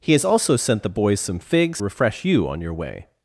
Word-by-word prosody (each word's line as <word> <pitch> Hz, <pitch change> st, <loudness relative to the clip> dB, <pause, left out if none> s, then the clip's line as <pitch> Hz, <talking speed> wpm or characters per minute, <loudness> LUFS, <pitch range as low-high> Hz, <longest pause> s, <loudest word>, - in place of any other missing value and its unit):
He 160 Hz, -, +3 dB
has 145 Hz, -, +4 dB
also 210 Hz, -, +3 dB
sent 120 Hz, -3 st, 0 dB
the 105 Hz, -, -4 dB
boys 100 Hz, +1 st, 0 dB
some 90 Hz, +1 st, -4 dB
figs 170 Hz, -, 0 dB
refresh 100 Hz, -2 st, -2 dB
you -, -, +2 dB
on -, -, -7 dB
your 85 Hz, 0 st, -7 dB
way." 85 Hz, 0 st, -10 dB
105 Hz, 240 wpm, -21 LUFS, -, -, has